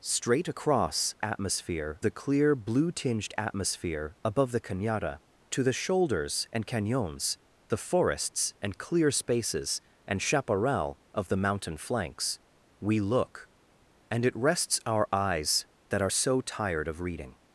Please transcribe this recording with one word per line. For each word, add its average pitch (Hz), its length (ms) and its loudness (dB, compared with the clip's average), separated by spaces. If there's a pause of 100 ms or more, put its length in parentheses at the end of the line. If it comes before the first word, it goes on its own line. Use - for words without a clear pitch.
Straight - 440 2
across 123 760 2
atmosphere 85 800 -4
the 107 80 2
clear 143 440 2
blue 131 380 0
tinged 113 460 -2
atmosphere 85 840 -4
above 123 300 2
the 120 80 0
cañada 95 600 -4 (300)
to - 120 -2
the 127 100 4
shoulders 131 800 0
and 110 140 -2
cañons, 104 720 -2 (320)
the 107 80 0
forests - 840 0
and 98 160 -4
clear 165 340 2
spaces 110 680 -2 (260)
and 98 140 -2
chaparral 107 800 0 (140)
of 101 160 -4
the 101 80 2
mountain 98 400 0
flanks, - 600 -4 (440)
we 107 180 4
look. 104 480 0 (640)
And 120 160 0
it 123 100 2
rests 143 500 2
our 110 240 2
eyes 95 560 0 (220)
that 98 140 0
are 95 80 2
so 131 320 2
tired 82 480 -2
of 80 100 -6
reading. 78 380 -6 (180)